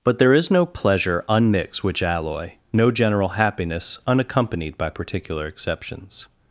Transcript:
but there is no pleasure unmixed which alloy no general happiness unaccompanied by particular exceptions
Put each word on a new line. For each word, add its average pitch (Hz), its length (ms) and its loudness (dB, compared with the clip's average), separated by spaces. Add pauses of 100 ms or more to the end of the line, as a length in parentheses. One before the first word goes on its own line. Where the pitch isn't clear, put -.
but 123 140 2
there 131 160 6
is 165 160 2
no 180 160 4
pleasure 95 640 0
unmixed 107 540 2
which 92 180 -2
alloy 82 520 -4 (200)
no 113 160 4
general 107 400 0
happiness 90 800 -2
unaccompanied 120 680 -2
by 82 120 -4
particular 82 560 -8
exceptions - 800 -10 (240)